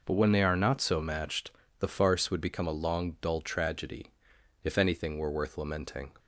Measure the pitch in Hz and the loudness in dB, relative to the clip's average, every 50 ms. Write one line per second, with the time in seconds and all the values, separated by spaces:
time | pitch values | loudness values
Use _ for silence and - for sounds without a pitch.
0 | _ - 92 98 107 104 104 101 98 92 90 90 98 113 139 139 - - 90 80 | _ 0 2 4 6 6 6 6 6 4 4 4 4 2 2 0 0 0 0 0
1 | 78 80 78 80 78 73 - - - - _ _ _ _ _ _ - - - - | 0 -2 -4 -4 -4 -4 -6 -8 -8 -8 _ _ _ _ _ _ -4 -4 2 2
2 | 101 95 92 90 - - 98 82 80 87 - - 87 82 78 78 80 82 85 87 | 4 4 4 2 0 -2 -2 -2 -2 -4 -4 -2 -4 -4 -2 -2 0 0 0 0
3 | 87 87 78 _ - 85 82 80 - - - 87 82 80 76 - - 69 - - | -2 -4 -6 _ -2 -2 -2 -2 -2 -4 -2 0 0 -2 -2 -4 -8 -10 -10 -12
4 | - - _ _ _ _ - _ _ _ _ _ - - - 104 95 95 87 - | -12 -16 _ _ _ _ -20 _ _ _ _ _ -6 -2 2 2 2 2 2 0
5 | - 78 76 76 78 76 73 76 73 73 - - 76 73 76 76 71 - - 67 | -4 -4 -4 -2 -2 -2 -2 -2 -4 -4 -4 -6 -6 -4 -4 -6 -6 -8 -8 -10
6 | 69 73 - - _ | -10 -10 -16 -20 _